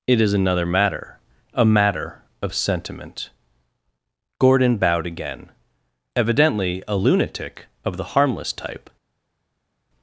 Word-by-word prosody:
It 125 Hz, -2 st, +4 dB
is 105 Hz, -2 st, +3 dB
another 90 Hz, -3 st, +1 dB
matter 95 Hz, +3 st, -1 dB, 0.3 s
a -, -, +3 dB
matter 105 Hz, -2 st, +2 dB, 0.2 s
of -, -, -5 dB
sentiment." -, -, -4 dB, 1.1 s
Gordon 130 Hz, -2 st, +5 dB
bowed 85 Hz, -4 st, +1 dB
again; 85 Hz, -1 st, -8 dB, 0.6 s
evidently 110 Hz, -, +2 dB
a 105 Hz, -, -1 dB
lunatic 95 Hz, -, -1 dB, 0.2 s
of 90 Hz, -, -3 dB
the 95 Hz, -1 st, -8 dB
harmless 140 Hz, -3 st, +1 dB
type. -, -, -11 dB
100 Hz, 110 wpm, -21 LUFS, 95-120 Hz, 1.1 s, Gordon